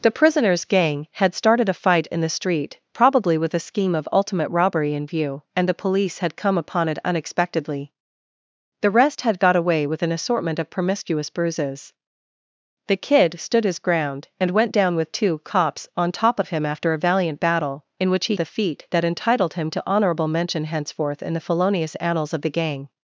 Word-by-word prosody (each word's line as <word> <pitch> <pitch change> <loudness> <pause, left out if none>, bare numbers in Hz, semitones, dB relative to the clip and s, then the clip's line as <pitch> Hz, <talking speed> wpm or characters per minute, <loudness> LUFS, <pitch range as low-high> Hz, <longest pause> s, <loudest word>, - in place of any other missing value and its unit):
The 230 - +5
prisoner's 235 - +4
gang 155 -6 +2
had 190 -2 +1
started 230 -1 +4
a 185 - +1
fight 170 -4 +3
in 170 - -3
the 160 - 0
street, 160 -3 -2
probably 240 - +4
with 160 0 -2
a 170 - +1
scheme 190 +1 -2
of 155 -3 -3
ultimate 190 -5 +1
robbery 170 -4 +1
in 145 0 -5
view, 145 -2 -4
and 180 0 +1
the 180 - +1
police 195 -1 -1
had 170 -4 -3
come 195 -3 0
upon 170 0 -1
it 155 - -3
unexpectedly. 160 -4 -2 0.9
The 205 - +4
rest 255 +8 +4
had 220 -7 0
got 180 -1 +5
away 170 -4 +2
with 155 +2 -4
an 170 -1 0
assortment 165 -1 -2
of 165 -1 -4
promiscuous 180 -5 -2
bruises. 160 -5 -4 0.9
The 195 - +2
"Kid" 185 - +3
stood 230 +6 +1
his 185 -5 0
ground, 150 -6 -2
and 185 -1 +2
went 215 +4 +2
down 185 -5 +2
with 160 -1 -2
two 195 -8 0
"cops" 175 -7 -1
on 175 0 0
top 225 +4 +1
of 195 - -1
him 155 -4 -2
after 150 +2 -1
a 160 - -3
valiant 175 -3 +1
battle, 155 -4 -1
in 185 0 +1
which 185 -1 +1
he 215 -3 0
the 170 - -1
feat 175 -3 -4
that 170 -1 +1
entitled 185 +2 +1
him 160 -3 -4
to - - -3
honorable 180 -5 +1
mention 165 -1 -2
henceforth 150 -2 -4
in - - -5
the 165 - -2
felonious 175 -1 0
annals 165 -3 -2
of 160 -3 -3
the 160 - -1
gang. 145 -3 -3
170 Hz, 195 wpm, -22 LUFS, 155-190 Hz, 0.9 s, The